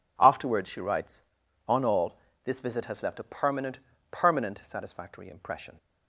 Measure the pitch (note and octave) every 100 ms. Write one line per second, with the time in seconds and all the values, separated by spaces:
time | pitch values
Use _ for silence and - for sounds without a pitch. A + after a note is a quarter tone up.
0 | _ - C3 C#3 C3+ G#2+ F#2 - F#2 F2
1 | - - _ _ _ _ - B2 B2 G2+
2 | E2+ - _ _ - B2+ B2 A#2 A2+ G#2
3 | G2 - - - C#3+ C#3 C3+ B2+ _ _
4 | _ - F3 D#3 G#2+ G2+ - G#2 G2 -
5 | F2 - F#2 E2 - D#2+ - D#2+ _ _